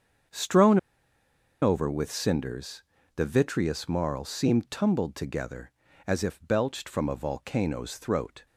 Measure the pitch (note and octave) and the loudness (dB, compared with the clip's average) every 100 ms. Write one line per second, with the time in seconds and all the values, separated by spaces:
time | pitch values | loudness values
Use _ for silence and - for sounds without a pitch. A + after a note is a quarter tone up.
0 | _ _ _ - - F3+ G#3 G#3 _ _ | _ _ _ -10 2 6 8 6 _ _
1 | _ _ _ _ _ _ A#2 D#2+ D2+ D2 | _ _ _ _ _ _ 2 4 0 -2
2 | D2+ - - D#2+ B1+ B1 - - _ _ | -4 -2 0 0 -2 -10 -12 -18 _ _
3 | _ - D2+ A#2+ C#3+ - E2 D2 - F2 | _ -4 0 2 2 0 -2 -2 -4 -2
4 | D#2+ C2+ C#2+ - B2+ A#2+ - - G#3 E3+ | -2 -4 -8 -2 2 2 0 -2 0 0
5 | E2 - D2 C#2+ B1 B1+ B1 _ _ - | -2 -6 -6 -6 -8 -12 -16 _ _ -14
6 | - F#2+ G2 - - G#2+ C3 - - - | -4 -2 -2 -6 -2 0 0 -6 -8 -4
7 | D2 C2+ D2+ C2+ - B2 F2+ B1 B1 - | -2 -2 -6 -6 -4 -2 -2 -2 -8 -10
8 | - F2+ A1+ - _ | -2 -2 -2 -12 _